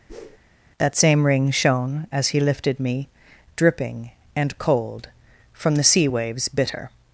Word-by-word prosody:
That -, -, -1 dB
same 150 Hz, -3 st, +5 dB
ring 135 Hz, -1 st, +2 dB
shone, 135 Hz, +3 st, 0 dB
as 140 Hz, -2 st, 0 dB
he 150 Hz, -, 0 dB
lifted 140 Hz, -2 st, -1 dB
me 130 Hz, +1 st, -5 dB, 0.4 s
Dripping 130 Hz, -8 st, -1 dB, 0.3 s
and 145 Hz, -2 st, -3 dB
cold 110 Hz, -3 st, -2 dB, 0.4 s
from 155 Hz, -, -2 dB
the 145 Hz, -, +1 dB
sea 170 Hz, +1 st, +7 dB
waves 120 Hz, -1 st, -3 dB
bitter. 135 Hz, -2 st, -4 dB
140 Hz, 135 wpm, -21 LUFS, 125-145 Hz, 0.4 s, sea